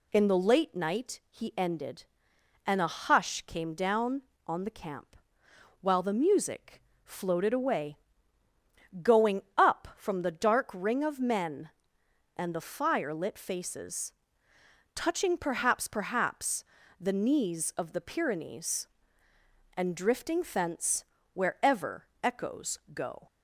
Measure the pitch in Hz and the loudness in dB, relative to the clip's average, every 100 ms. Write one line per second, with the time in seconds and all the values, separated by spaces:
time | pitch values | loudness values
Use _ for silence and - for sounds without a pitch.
0 | _ 214 208 185 190 269 320 175 160 202 | _ 4 6 4 6 4 4 -2 -2 -2
1 | 254 - _ - 220 - 180 165 131 147 | -6 -14 _ -10 -8 -2 -2 -2 -8 -10
2 | - _ _ _ _ _ - 196 165 - | -20 _ _ _ _ _ -2 0 0 -2
3 | - 277 - - - 175 165 160 185 214 | 4 4 4 -8 -8 -6 -6 -2 0 0
4 | 240 269 _ _ - 170 196 - 165 139 | 0 -4 _ _ -6 -4 -6 -8 -10 -10
5 | - - _ _ _ - - _ 185 185 | -14 -20 _ _ _ -20 -20 _ 2 2
6 | 185 208 339 392 - - - - _ _ | 2 2 4 4 2 -8 -14 -20 _ _
7 | - - 185 175 208 254 262 185 147 147 | -20 -8 0 2 2 0 0 -2 -4 -12
8 | _ _ _ _ _ _ _ _ _ 185 | _ _ _ _ _ _ _ _ _ 0
9 | 160 220 220 196 _ - 349 - - - | 6 6 6 2 _ 4 6 4 -10 -10
10 | - 190 175 160 214 233 - 190 196 254 | -6 -2 -4 0 4 4 0 -4 -2 0
11 | 302 277 247 214 170 135 156 _ _ _ | -2 -2 0 0 -2 -6 -14 _ _ _
12 | _ _ _ - 175 165 - - 302 277 | _ _ _ -6 -4 -4 -8 -4 0 0
13 | 143 156 190 - - 185 180 - 90 - | -2 -4 -6 -6 -8 -6 -6 -12 -10 -8
14 | - _ _ _ _ _ - _ _ - | -10 _ _ _ _ _ -20 _ _ -4
15 | 320 - 381 349 294 233 247 - - 220 | -2 0 0 0 -2 0 2 0 -2 -4
16 | 185 233 180 - - - - _ - _ | -2 0 0 -2 -6 -6 -10 _ -20 _
17 | 185 196 220 302 196 165 - - 170 170 | -2 0 2 2 2 -2 -4 -4 -6 -6
18 | - - 330 180 143 123 - - - _ | -6 -4 -2 -2 -6 -10 -6 -6 -8 _
19 | _ _ _ _ _ _ _ - 180 165 | _ _ _ _ _ _ _ -4 -4 0
20 | 190 254 - 330 330 202 170 170 - - | 0 0 -2 -4 -2 -2 -2 -2 -4 -4
21 | - _ _ 180 185 - 269 240 131 90 | -6 _ _ -2 -2 2 2 2 -2 -10
22 | _ _ 247 - - 104 - - _ 151 | _ _ -4 -4 -10 -8 -10 -10 _ -8
23 | 123 - - _ | -8 -10 -18 _